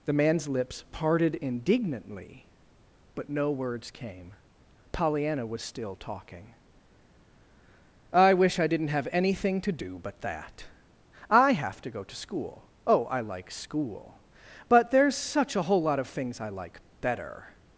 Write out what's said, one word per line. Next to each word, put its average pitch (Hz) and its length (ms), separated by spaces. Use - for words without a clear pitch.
The 147 80
man's 151 340
lips 127 440
parted 160 440
indignantly, 127 1160
but - 140
no 147 220
words 127 400
came. 92 440
Pollyanna 151 520
was 113 160
still 101 360
talking. 101 580
"I 190 200
wish 180 260
I 165 80
didn't 156 220
have 147 220
anything 190 520
to 202 100
do 92 260
but 101 220
that. - 460
I 262 240
have 135 300
to 123 80
go 107 120
to - 120
school. - 520
Oh, 156 200
I 127 140
like 95 300
school; - 720
but 240 220
there's 269 260
such - 380
a 185 80
whole 180 200
lot 147 160
of 123 80
things 123 340
I 107 80
like 95 320
better. 82 540